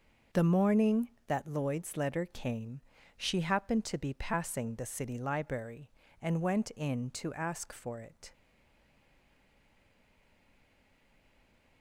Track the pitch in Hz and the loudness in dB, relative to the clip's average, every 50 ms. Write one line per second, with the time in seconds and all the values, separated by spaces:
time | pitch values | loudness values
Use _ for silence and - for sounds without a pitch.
0 | _ _ _ _ _ _ _ 180 165 170 175 185 196 208 208 214 220 214 214 226 | _ _ _ _ _ _ _ 4 6 6 6 6 6 6 6 6 6 6 4 2
1 | 240 - - _ _ - 147 135 - 156 147 151 139 139 143 160 170 - - 156 | 0 -2 -8 _ _ -2 -2 -2 -2 -2 -2 0 0 0 0 -2 -4 -4 -2 0
2 | 143 139 - 165 180 - - - - 127 117 113 110 113 123 139 - - _ - | 0 0 0 -2 -4 -4 -6 -6 -4 -2 -2 -2 -6 -8 -10 -12 -14 -20 _ -20
3 | - - _ - - - - 185 165 160 190 202 - - 233 220 - - - 147 | -20 -20 _ -6 -4 0 0 0 2 2 2 0 2 2 0 2 2 0 -4 -4
4 | - 139 135 _ - - 165 170 165 - - 135 117 113 117 117 123 - - - | -2 -4 -4 _ -2 0 0 0 0 -2 -4 -4 -4 -4 -4 -6 -8 -8 -6 -6
5 | 135 120 123 120 127 139 143 151 151 - 135 117 113 117 117 120 - - _ _ | -4 -4 -4 -4 -2 -2 -2 -2 -2 -2 -4 -4 -4 -8 -12 -14 -18 -20 _ _
6 | _ - - - - 165 165 165 165 180 190 214 214 - - - 151 143 127 120 | _ -20 -20 -6 -2 0 0 2 2 2 2 2 0 -2 -6 -4 -2 -2 0 0
7 | 120 127 - - - 160 - 160 160 170 170 - - - - - - 123 117 117 | -2 -4 -6 -6 -6 -6 -4 -2 -4 -4 -4 -6 -10 -12 -14 -10 -8 -8 -8 -8
8 | 110 113 - _ - - - _ _ _ _ _ _ _ _ _ _ _ _ _ | -12 -16 -18 _ -20 -20 -20 _ _ _ _ _ _ _ _ _ _ _ _ _
9 | _ _ _ _ _ _ _ _ _ _ _ _ _ _ _ _ _ _ _ _ | _ _ _ _ _ _ _ _ _ _ _ _ _ _ _ _ _ _ _ _
10 | _ _ _ _ _ _ _ _ _ _ _ _ _ _ _ _ _ _ _ _ | _ _ _ _ _ _ _ _ _ _ _ _ _ _ _ _ _ _ _ _
11 | _ _ _ _ _ _ _ _ _ _ _ _ _ _ _ _ | _ _ _ _ _ _ _ _ _ _ _ _ _ _ _ _